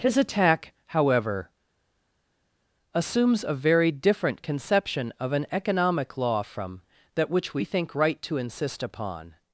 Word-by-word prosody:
His 255 +1 +2
attack, 190 -11 +3
however, 120 - +1 1.4
assumes 235 +7 +2
a 155 - -2
very 165 +4 +4
different 190 +5 +1
conception 145 - -1
of 130 +2 -4
an 145 0 -1
economic 180 -7 0
law 120 -5 0
from 95 -3 -10 0.3
that 160 -2 +1
which 180 0 0
we - - -2
think 170 -7 -3
right 155 +1 +2
to 160 - -4
insist 130 +2 -5
upon. 85 -9 -9
150 Hz, 130 wpm, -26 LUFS, 125-180 Hz, 1.4 s, very